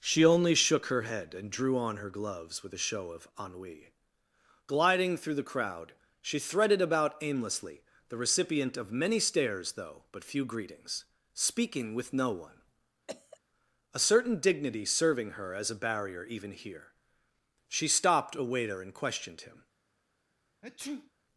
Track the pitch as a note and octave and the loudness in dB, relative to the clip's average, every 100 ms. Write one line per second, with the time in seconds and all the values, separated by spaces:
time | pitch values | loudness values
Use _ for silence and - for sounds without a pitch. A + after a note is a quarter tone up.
0 | - D#3+ D#3+ E3+ F3 D#3 - D3+ - B2+ | 2 8 8 8 6 4 4 2 2 -2
1 | A2+ A2 D#2+ F2+ G#2 G#2+ C3 C3 A#2 G#2 | -2 -6 -6 -10 -8 -2 0 2 0 -4
2 | G2+ G2 G#2 F2+ E2 - F#2+ F#2+ - G#2 | -8 -6 -6 -6 -10 -12 -10 -6 -4 -4
3 | F2+ E2 - - F#2+ F2+ F#2 D#2 - _ | -6 -12 -14 -12 -10 -10 -12 -14 -20 _
4 | _ _ _ _ _ _ - C#3+ F3 F#3 | _ _ _ _ _ _ -2 4 6 6
5 | F#3 E3 D#3 C#3+ C3 C3+ G#2 E2+ E2 - | 2 0 -2 -2 -2 -2 -4 -6 -12 -20
6 | _ _ - D3 - F3+ G#3+ G3+ E3+ D#3+ | _ _ -6 -4 0 2 4 4 4 4
7 | D3+ - D3+ C3+ A2 - F#2 D2 _ _ | 2 0 -4 -2 -2 -4 -6 -14 _ _
8 | _ A#2 A#2+ - E3+ D3+ C3 B2 G2+ A#2+ | _ -4 0 2 2 0 0 -4 -6 -2
9 | F3 A3 - F3 B2+ F#2+ E2+ - E2+ D2 | 0 2 2 2 0 -2 -6 -8 -12 -14
10 | _ G2 - C#3 B2+ A2+ F2 D#2 - - | _ -16 -6 -4 -2 -6 -8 -14 -10 -10
11 | - _ _ - - - A#3+ D3 A2 A2+ | -10 _ _ -2 0 0 0 -2 -4 -4
12 | A#2+ C3 B2+ F#2 D2+ - _ _ _ _ | -2 0 0 -2 -8 -20 _ _ _ _
13 | - - _ - _ _ _ _ _ - | -14 -14 _ -20 _ _ _ _ _ 0
14 | - A3 B3 G3+ F#3 D#3+ C#3+ A2 G2+ - | 6 6 4 2 2 2 -2 -4 -2 2
15 | D#3+ B2+ G#2+ - F#2+ F#2+ A#2 G#2+ A2+ G#2+ | 2 2 -4 -8 -8 -6 -6 -4 -4 -2
16 | G2+ F2 G2+ A2+ G2+ F#2 G#2+ D#2+ - _ | -4 -8 -10 -10 -10 -12 -14 -14 -18 _
17 | _ _ _ _ _ _ _ - D#3 - | _ _ _ _ _ _ _ -4 0 2
18 | F#3 D#3+ - - B2 B2+ A2 F#2+ F#2+ - | 4 4 2 -6 -2 -2 -2 -4 -10 -6
19 | C3+ - - D#2+ - - _ _ _ _ | -6 -4 -10 -16 -20 -20 _ _ _ _
20 | _ _ _ _ _ _ A#3 - C#4 C#4+ | _ _ _ _ _ _ -20 -12 -10 -10
21 | - _ _ | -12 _ _